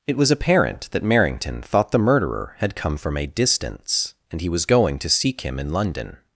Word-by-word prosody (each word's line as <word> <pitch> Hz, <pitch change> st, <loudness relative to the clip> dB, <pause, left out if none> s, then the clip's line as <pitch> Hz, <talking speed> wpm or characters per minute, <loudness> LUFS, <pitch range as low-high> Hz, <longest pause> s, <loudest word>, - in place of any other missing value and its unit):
It 145 Hz, -2 st, -2 dB
was 145 Hz, 0 st, +4 dB
apparent 175 Hz, +4 st, +2 dB
that -, -, -3 dB
Merrington 95 Hz, -, +1 dB
thought 105 Hz, +8 st, +1 dB
the 125 Hz, -, +3 dB
murderer 130 Hz, +6 st, +1 dB
had -, -, -3 dB
come 75 Hz, -, -4 dB
from 75 Hz, -1 st, -5 dB
a 75 Hz, 0 st, -4 dB
distance, 120 Hz, -, 0 dB, 0.2 s
and 80 Hz, -, -7 dB
he 90 Hz, -, -3 dB
was 85 Hz, 0 st, -1 dB
going 115 Hz, -, +3 dB
to -, -, -6 dB
seek 130 Hz, -1 st, +2 dB
him 65 Hz, 0 st, -7 dB
in 70 Hz, +1 st, -6 dB
London. 95 Hz, 0 st, -4 dB
100 Hz, 210 wpm, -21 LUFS, 75-125 Hz, 0.2 s, was